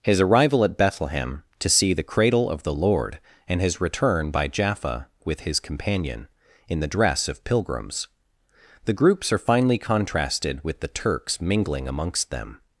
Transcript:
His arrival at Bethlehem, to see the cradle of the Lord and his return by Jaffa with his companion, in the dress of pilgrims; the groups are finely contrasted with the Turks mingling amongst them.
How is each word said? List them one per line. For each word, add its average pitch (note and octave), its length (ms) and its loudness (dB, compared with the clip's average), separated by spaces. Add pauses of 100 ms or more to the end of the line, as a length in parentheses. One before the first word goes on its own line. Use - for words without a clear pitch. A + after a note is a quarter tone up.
His G2 180 2
arrival A#2+ 440 4
at F2+ 140 0
Bethlehem, C#2+ 640 -2 (160)
to - 100 -4
see F#2+ 240 4
the E2 80 0
cradle A#2+ 480 2
of D2+ 140 -6
the D#2 100 -2
Lord D2+ 460 0 (280)
and F2 140 0
his F2+ 180 0
return E2+ 520 0
by D2 160 0
Jaffa D2+ 600 -4 (160)
with D#2+ 180 -4
his D#2 180 -2
companion, D2+ 680 -4 (400)
in E2 120 -2
the D2+ 80 -2
dress F2+ 400 0
of - 160 -8
pilgrims; C2+ 640 -4 (760)
the A2+ 80 0
groups F3 380 2
are G#2+ 60 2
finely B2 400 2
contrasted D2+ 880 -2
with D#2+ 160 -6
the - 80 -6
Turks - 520 -4
mingling E2 480 0
amongst D2+ 440 -6
them. G#1+ 300 -10 (200)